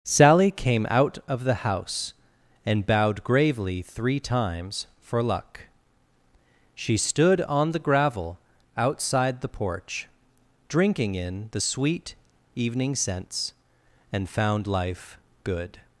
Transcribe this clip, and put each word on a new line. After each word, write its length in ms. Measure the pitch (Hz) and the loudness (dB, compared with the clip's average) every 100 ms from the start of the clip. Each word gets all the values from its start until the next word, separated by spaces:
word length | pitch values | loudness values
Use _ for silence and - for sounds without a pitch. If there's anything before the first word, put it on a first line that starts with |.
Sally 480 | - - 147 170 196 | -2 8 8 8 4
came 360 | - 127 113 107 | 2 0 0 2
out 300 | 120 143 - - | 2 2 -2 -8
of 160 | 127 | -4
the 120 | 127 | -2
house 580 | 113 117 92 - - - - _ _ _ _ | -2 -2 -4 -4 -8 -8 -14 _ _ _ _
and 200 | 107 107 | -2 0
bowed 380 | 95 107 107 98 | 2 2 2 0
gravely 580 | - 131 151 120 95 92 | 0 2 2 0 -4 -4
three 380 | 90 - 120 135 | -8 -4 -2 -2
times 680 | - 123 101 85 92 - - _ | -2 -2 -2 -4 -8 -10 -12 _
for 180 | - 117 | -4 -2
luck. 400 | 117 90 - - - _ _ _ _ _ _ _ _ _ _ | 0 -2 -6 -20 -20 _ _ _ _ _ _ _ _ _ _
She 240 | - - 107 | -8 0 0
stood 440 | - - 170 190 | 0 4 4 4
on 300 | - 143 156 | 0 0 0
the 80 | 160 | -2
gravel, 600 | 147 139 147 101 82 87 _ _ _ - | 0 2 2 -2 -8 -12 _ _ _ -2
outside 640 | 123 - - 135 131 127 | -2 -2 -2 0 0 -4
the 60 | 135 | -10
porch, 600 | - 98 87 - - - _ _ _ _ _ _ | -4 -4 -4 -8 -12 -12 _ _ _ _ _ _
drinking 480 | 156 196 185 107 | 0 2 0 -2
in 340 | 95 90 92 110 | -2 -4 -6 -6
the 100 | 107 | -4
sweet 540 | - - 143 175 - - _ _ _ | -4 -2 -2 -2 -8 -20 _ _ _
evening 400 | - 117 123 131 | -4 -2 0 -2
scents, 580 | 135 - 90 - - - _ _ _ _ _ _ | -2 -2 -4 -6 -8 -8 _ _ _ _ _ _
and 180 | 101 92 | -6 -4
found 380 | - 107 104 101 | -2 0 0 0
life 520 | 95 90 90 - - _ _ | -2 -2 -6 -14 -20 _ _
good. 340 | - 87 87 - _ _ | -6 -4 -6 -14 _ _